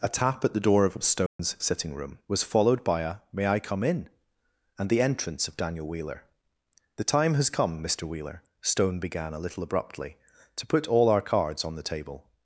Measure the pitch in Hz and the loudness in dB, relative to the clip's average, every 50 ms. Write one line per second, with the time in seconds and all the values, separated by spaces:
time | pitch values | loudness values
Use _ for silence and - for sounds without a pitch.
0 | - 101 - - 127 131 131 - - - - 107 101 107 101 101 98 95 - - | -2 -2 0 2 0 0 0 0 -2 0 0 2 4 6 6 6 6 4 2 0
1 | - - - - 95 - _ - 85 - - _ - - 85 - - 80 71 71 | 0 0 2 0 0 -2 _ -6 -6 -6 -4 _ -2 -2 -2 -2 -4 -8 -6 -8
2 | 71 69 76 - _ - 101 95 - - - 110 104 117 127 123 - - 87 82 | -8 -10 -12 -16 _ -4 -2 -2 -2 2 4 4 6 6 4 4 2 0 0 0
3 | 80 80 90 - _ _ - 95 98 98 101 107 - - 101 95 107 143 180 143 | 0 -4 -6 -8 _ _ -4 -2 2 2 2 0 0 -4 -4 -2 0 0 -2 -2
4 | 85 - _ _ _ _ _ _ _ _ _ _ _ _ _ - 98 98 113 117 | -6 -10 _ _ _ _ _ _ _ _ _ _ _ _ _ -6 0 2 2 2
5 | 123 135 135 - - 87 78 73 - - 82 - 90 82 82 82 78 76 85 82 | 4 2 0 -2 -4 -6 -4 -4 -6 -6 -4 -4 -4 -4 -4 -6 -6 -6 -6 -6
6 | 78 76 65 - _ _ _ _ _ _ _ _ _ _ _ _ _ _ _ - | -6 -6 -8 -10 _ _ _ _ _ _ _ _ _ _ _ _ _ _ _ -4
7 | 110 - - 147 156 165 156 143 139 - - - 131 90 82 78 80 82 - - | -2 2 2 2 4 4 2 2 2 0 2 0 0 0 0 -4 -4 -4 -4 -4
8 | 85 78 82 78 76 73 76 87 _ _ _ _ - - - - 101 95 90 90 | -4 -6 -6 -6 -6 -8 -10 -12 _ _ _ _ -4 -2 2 2 2 2 2 -2
9 | 85 87 - 87 80 80 78 78 85 87 - - 87 80 95 92 - - - - | -6 -4 -4 -4 -4 -4 -6 -6 -6 -6 -6 -6 -6 -2 -2 -2 -2 -2 -10 -10
10 | 73 73 - _ _ _ _ - - _ _ - - - - 160 151 - 117 117 | -10 -10 -10 _ _ _ _ -20 -20 _ _ -12 -2 0 0 0 2 4 4 6
11 | 120 113 107 101 - - 113 104 82 76 76 - - 82 80 80 78 - 82 78 | 6 6 6 4 2 2 2 2 2 0 -2 -6 -6 -6 -6 -6 -6 -6 -6 -6
12 | 76 76 69 71 _ _ _ _ _ | -6 -8 -12 -12 _ _ _ _ _